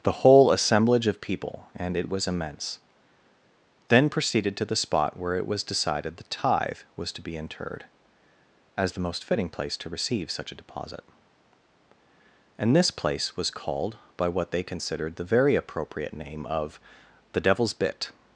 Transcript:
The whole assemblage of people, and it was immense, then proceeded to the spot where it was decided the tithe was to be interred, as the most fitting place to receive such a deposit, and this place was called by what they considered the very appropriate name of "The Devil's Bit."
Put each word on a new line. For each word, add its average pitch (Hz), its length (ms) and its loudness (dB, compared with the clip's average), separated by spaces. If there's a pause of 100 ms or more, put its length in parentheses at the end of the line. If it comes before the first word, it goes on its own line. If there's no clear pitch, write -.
The 98 80 4
whole 135 400 10
assemblage 113 540 4
of 104 160 0
people, - 540 -6
and 90 200 -4
it 87 140 -2
was - 180 -4
immense, 82 520 -6 (1080)
then 135 200 6
proceeded 104 480 0
to 110 80 -2
the 110 100 -4
spot - 420 0
where 90 180 -2
it 92 100 -2
was 104 180 -4
decided 78 540 -4
the - 80 -20
tithe - 540 -2 (160)
was 85 160 -8
to - 100 -14
be 82 160 -8
interred, - 480 -10 (920)
as 95 180 0
the - 60 -8
most 90 240 -4
fitting 98 260 -2
place - 280 -6
to - 120 -10
receive 85 420 -4
such - 200 -10
a - 80 -16
deposit, - 420 -12 (1600)
and 113 180 4
this 180 140 4
place - 480 -4
was - 140 -4
called 82 460 -6 (200)
by 90 100 0
what 87 220 -2
they 90 140 -4
considered 82 540 -6
the 87 60 -8
very 117 320 4
appropriate 80 580 -6
name 76 340 -10
of 78 320 -6 (540)
"The 87 80 0
Devil's 98 340 2
Bit." - 360 -4 (240)